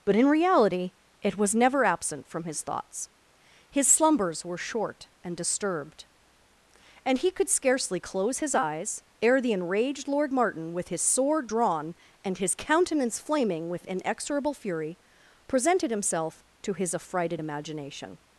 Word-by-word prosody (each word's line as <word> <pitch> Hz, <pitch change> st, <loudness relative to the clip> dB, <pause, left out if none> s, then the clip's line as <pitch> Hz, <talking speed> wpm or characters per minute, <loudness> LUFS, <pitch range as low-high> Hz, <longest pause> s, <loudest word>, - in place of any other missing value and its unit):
But 200 Hz, -1 st, +4 dB
in 245 Hz, +5 st, +6 dB
reality 245 Hz, -, +4 dB, 0.3 s
it 200 Hz, -2 st, -2 dB
was 210 Hz, -1 st, +3 dB
never 255 Hz, +4 st, +4 dB
absent 155 Hz, -5 st, -1 dB
from 165 Hz, 0 st, -8 dB
his 160 Hz, -1 st, -5 dB
thoughts. 420 Hz, -, -7 dB, 0.6 s
His 280 Hz, -2 st, +3 dB
slumbers 270 Hz, -, +6 dB
were 175 Hz, 0 st, -8 dB
short 210 Hz, +4 st, -6 dB, 0.2 s
and 175 Hz, -2 st, -9 dB
disturbed. 170 Hz, -3 st, -3 dB, 1.0 s
And 260 Hz, 0 st, +2 dB
he 365 Hz, -, +2 dB
could 385 Hz, +1 st, -2 dB
scarcely 255 Hz, -8 st, +2 dB
close 195 Hz, +9 st, -3 dB
his 305 Hz, -4 st, -2 dB
eyes, 155 Hz, +4 st, -1 dB, 0.2 s
ere 250 Hz, +5 st, +5 dB
the 250 Hz, -2 st, 0 dB
enraged 220 Hz, +9 st, -1 dB
lord 290 Hz, +1 st, 0 dB
Martin, 190 Hz, -11 st, -1 dB
with 180 Hz, 0 st, -6 dB
his 170 Hz, -3 st, -5 dB
sword 275 Hz, 0 st, +3 dB
drawn, 175 Hz, -9 st, -1 dB, 0.3 s
and 190 Hz, -2 st, -4 dB
his 185 Hz, -2 st, +1 dB
countenance 305 Hz, -, +1 dB
flaming 200 Hz, -, -2 dB
with 175 Hz, 0 st, -8 dB
inexorable 280 Hz, +10 st, -3 dB
fury, 165 Hz, -, -7 dB, 0.5 s
presented 325 Hz, +6 st, +2 dB
himself 175 Hz, -7 st, -2 dB, 0.2 s
to 205 Hz, -, -4 dB
his 185 Hz, -2 st, -2 dB
affrighted 170 Hz, 0 st, -4 dB
imagination. 150 Hz, -1 st, -10 dB
205 Hz, 145 wpm, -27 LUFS, 170-270 Hz, 1.0 s, in